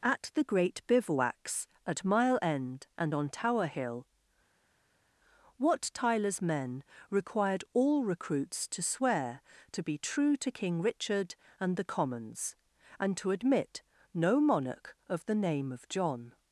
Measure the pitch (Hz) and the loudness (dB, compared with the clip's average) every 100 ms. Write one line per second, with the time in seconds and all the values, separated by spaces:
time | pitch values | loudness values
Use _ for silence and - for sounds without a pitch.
0 | 247 - - - - 196 175 - - 240 | 0 0 -2 -2 2 2 2 -2 2 2
1 | - 143 123 - - - - _ - - | 4 2 2 -2 -8 -6 -8 _ -6 -2
2 | 185 208 254 254 170 143 127 131 - - | 2 4 4 2 2 0 -4 -8 -14 -4
3 | 151 147 143 - 233 240 165 135 123 120 | 0 0 -2 -2 0 0 0 -2 -4 -6
4 | - _ _ _ _ _ _ _ _ _ | -12 _ _ _ _ _ _ _ _ _
5 | _ _ _ _ - _ 247 - - - | _ _ _ _ -20 _ 2 2 -2 -2
6 | 240 226 202 190 175 151 127 131 - - | 0 2 0 0 0 0 -2 -8 -12 -20
7 | - 196 - 220 196 190 - 240 269 294 | -2 -2 0 0 0 0 0 2 4 2
8 | 226 175 - 147 139 - - - 170 - | 0 -2 -2 -2 -2 -6 -8 -6 -6 0
9 | 262 185 127 127 _ - - - 170 147 | 0 0 -2 -8 _ -20 -10 -8 -4 -6
10 | - - 285 285 269 - 185 170 202 - | -4 0 2 2 -2 -4 -2 0 -2 -2
11 | - 202 185 - - _ 185 185 165 - | -2 -2 -2 -10 -20 _ -2 0 -2 -2
12 | 143 120 110 - - - _ _ - - | -2 -2 -8 -8 -10 -10 _ _ -20 -2
13 | 196 185 190 190 254 240 - - _ _ | -2 0 -2 0 4 2 0 -10 _ _
14 | _ 175 170 262 302 185 127 - - - | _ 0 4 4 4 4 0 -6 -14 -20
15 | - 175 - 214 185 147 135 127 - 185 | -6 -6 -2 0 2 0 -2 -8 -6 -2
16 | 175 123 120 - _ | 0 -2 -10 -20 _